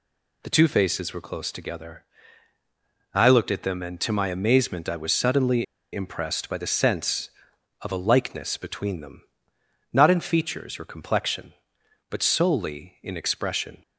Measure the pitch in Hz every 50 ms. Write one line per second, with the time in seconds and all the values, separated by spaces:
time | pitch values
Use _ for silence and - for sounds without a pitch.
0 | _ _ _ _ _ _ _ _ _ - - - 165 156 - 107 98 87 - -
1 | 90 - - 87 - - 90 82 78 - - - 80 82 82 85 82 82 82 -
2 | _ _ _ _ - - - _ _ _ _ _ _ _ _ _ _ _ _ _
3 | _ _ - 98 107 123 131 117 107 - 104 92 - 98 92 90 90 87 90 87
4 | - - 107 104 98 95 90 92 98 110 123 131 123 - 101 85 80 - 85 82
5 | 78 82 - - - 123 131 139 131 123 127 120 113 _ _ _ _ _ - 98
6 | 98 - - - 80 78 - - - - 92 87 87 - - - - 123 101 82
7 | - - - - - - _ _ _ _ _ _ _ _ _ _ - - 95 90
8 | 90 101 120 135 - - - - 69 - - - - - - - 101 101 95 80
9 | 73 69 69 78 _ _ _ _ _ _ _ _ _ _ _ _ _ _ - 131
10 | 147 165 185 170 - - - 165 156 - - - - - - - - - - 80
11 | - - 110 98 - - - - - 85 _ _ _ _ _ _ _ _ _ _
12 | _ _ - 98 - - - - 170 185 165 113 87 78 73 73 76 87 _ _
13 | - - 92 85 - - - _ - 95 87 - - - - - _ _ _